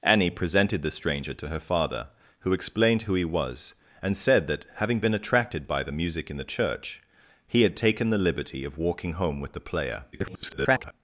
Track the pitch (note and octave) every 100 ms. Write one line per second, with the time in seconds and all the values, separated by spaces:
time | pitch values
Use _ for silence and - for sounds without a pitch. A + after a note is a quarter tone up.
0 | - G#2+ F2 - F2 F#2+ G2+ F#2 D2+ -
1 | E2 C#2+ C#2 - D2 D#2+ - F2 D2+ A1+
2 | A#1 _ _ _ F#2 F#2 - - A2+ A2+
3 | G#2 F#2 E2+ E2 C2 B1 - - _ _
4 | F#2+ G2 - B2 D2+ D2 - - G#2+ A#2
5 | A2 G#2+ - B2 A#2 D#2 C#2 C#2+ C2+ D2
6 | E2+ E2 - C#2+ C2 - G2 A1+ - -
7 | _ _ _ _ _ A#2+ G#2 - A2+ G#2+
8 | A2+ G#2+ F2+ C#2+ C#2 C#2 C#2 C#2+ E2+ E2+
9 | F2 E2+ F2 C#2+ C#2 D2 - E2 C2+ G#1+
10 | - - - - - - - B2+ - _